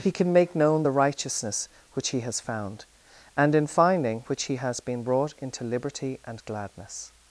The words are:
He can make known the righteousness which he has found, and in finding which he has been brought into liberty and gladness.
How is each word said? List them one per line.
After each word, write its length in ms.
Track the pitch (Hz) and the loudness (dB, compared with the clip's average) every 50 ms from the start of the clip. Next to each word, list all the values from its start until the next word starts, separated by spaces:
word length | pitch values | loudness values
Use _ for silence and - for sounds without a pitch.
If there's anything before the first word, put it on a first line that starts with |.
He 100 | - 196 | 0 -2
can 220 | - - 185 180 175 | 0 2 0 6 6
make 220 | 180 180 175 - | 6 6 6 4
known 280 | 165 151 151 156 156 | 2 4 4 4 4
the 120 | 156 143 135 | 2 2 4
righteousness 720 | 139 139 143 139 - - 135 - - - 107 - - - - - - - _ | 4 2 2 2 -4 -8 -6 -6 -6 -4 -4 -6 -6 -8 -10 -14 -20 -20 _
which 180 | - 135 - - | -8 -6 -4 -2
he 120 | - 127 | -4 -4
has 180 | 117 123 110 - | -4 -4 -8 -6
found, 460 | - - 117 110 104 98 101 101 - _ _ _ _ - - - - - _ | -6 -6 -6 -6 -6 -8 -10 -14 -18 _ _ _ _ -20 -20 -20 -20 -6 _
and 180 | 139 143 151 147 | 2 4 6 6
in 140 | 156 151 | 4 2
finding 540 | 147 - - 165 180 190 175 139 113 113 113 - | 2 4 4 4 6 4 2 0 -2 -2 -4 -4
which 160 | - 139 - | -6 -6 -6
he 140 | - - 139 | -4 -4 -4
has 220 | 127 135 127 120 - | -4 -4 -6 -6 -6
been 240 | _ 131 123 120 | _ -6 -6 -6
brought 300 | 113 123 127 131 143 151 - - | -2 0 2 2 2 -2 -4 -10
into 260 | 139 131 - - 123 | -12 -10 -8 -8 -6
liberty 560 | 117 120 123 127 143 - - 139 135 131 - - | -4 -4 -4 -4 -6 -8 -6 -6 -6 -8 -8 -12
and 200 | 131 113 107 _ | -14 -14 -12 _
gladness. 680 | - 107 104 101 98 _ - 90 - - - - - _ _ _ _ | -10 -8 -8 -8 -10 _ -16 -18 -16 -16 -16 -16 -18 _ _ _ _